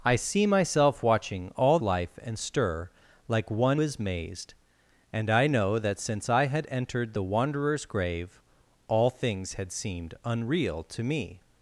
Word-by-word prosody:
I 125 0 +5
see 205 - +2
myself 150 - +4
watching 105 -4 +1
all 140 +6 +6
life 90 -2 -1
and 110 -4 -7
stir 80 +3 -2 0.4
like 110 -1 -1
one 130 +7 +3
is 150 -4 -1
mazed, 90 -6 -6 0.6
and 110 -1 -3
I 115 +6 +6
know 115 -6 +2
that 105 -3 -2
since 110 -1 -4
I 120 +4 +5
had 150 +3 -2
entered 125 -3 -3
the 105 - -2
Wanderer's 140 +9 0
grave 90 -3 -4 0.5
all 115 +3 +4
things 105 -9 -4
had 95 -2 -8
seemed 85 -6 -6
unreal 120 - -1
to 85 +7 -8
me. 115 - -4
115 Hz, 155 wpm, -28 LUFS, 95-135 Hz, 0.6 s, all